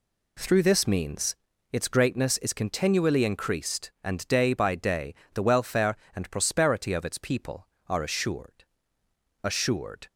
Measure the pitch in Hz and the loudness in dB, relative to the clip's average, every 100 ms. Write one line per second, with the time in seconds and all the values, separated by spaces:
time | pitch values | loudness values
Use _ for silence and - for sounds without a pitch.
0 | _ _ _ - - 185 180 196 - 95 | _ _ _ -12 2 4 6 4 2 0
1 | 73 76 - - _ _ _ 120 - 127 | 0 -4 -6 -6 _ _ _ -4 0 2
2 | 127 123 131 - 120 - 107 - 190 190 | 2 2 0 0 -4 -4 -4 0 2 4
3 | 160 143 110 98 - 87 - - - _ | 4 4 2 0 -2 -4 -4 -8 -10 _
4 | - 92 - 127 127 123 101 87 104 85 | -6 -6 0 2 2 2 0 2 -2 -2
5 | 71 - _ - 101 123 123 117 107 107 | -4 -14 _ -2 4 2 2 0 0 -2
6 | - - 90 101 - - 160 110 - 85 | -10 -10 -8 -2 -2 2 2 0 -2 -2
7 | 82 - - 127 - - _ _ - 90 | -4 -8 -6 -6 -4 -12 _ _ -4 -2
8 | 76 - 117 69 - _ _ _ _ _ | -2 -4 -4 -6 -10 _ _ _ _ _
9 | _ _ _ _ 101 - - 98 57 50 | _ _ _ _ -4 -2 0 -2 -4 -14
10 | - | -18